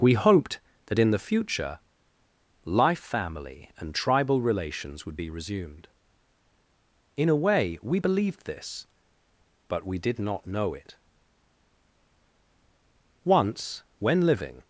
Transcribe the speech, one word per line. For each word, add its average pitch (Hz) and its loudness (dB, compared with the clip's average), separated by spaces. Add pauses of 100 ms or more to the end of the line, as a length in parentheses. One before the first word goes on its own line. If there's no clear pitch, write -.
We 123 8
hoped 190 4 (280)
that 104 -2
in 110 4
the 104 2
future 127 -4 (880)
life 123 2
family 76 -8
and 80 -10
tribal 135 0
relations 80 -4
would 78 -10
be 82 -8
resumed. 82 -10 (1300)
In 160 2
a 156 4
way 147 0
we 147 -2
believed 190 -2
this, - -12 (840)
but 85 -4
we 92 -4
did 117 -2
not 101 -4
know 95 -2
it. - -18 (2250)
Once 147 2 (160)
when 170 2
living 76 0